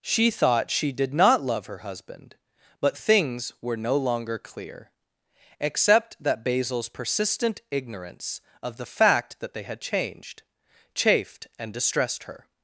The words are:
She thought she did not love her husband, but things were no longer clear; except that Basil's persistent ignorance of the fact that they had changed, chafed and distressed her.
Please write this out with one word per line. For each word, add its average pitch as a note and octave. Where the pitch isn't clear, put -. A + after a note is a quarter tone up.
She A3+
thought B2
she C#3+
did C3
not F#3+
love A#2
her G2
husband, G2
but C#3
things C#3+
were A#2+
no A2+
longer A#2
clear; -
except G#3
that B2+
Basil's B2
persistent -
ignorance A2+
of A#2
the B2
fact E3+
that -
they G#2
had A2+
changed, -
chafed -
and A2
distressed B2
her. -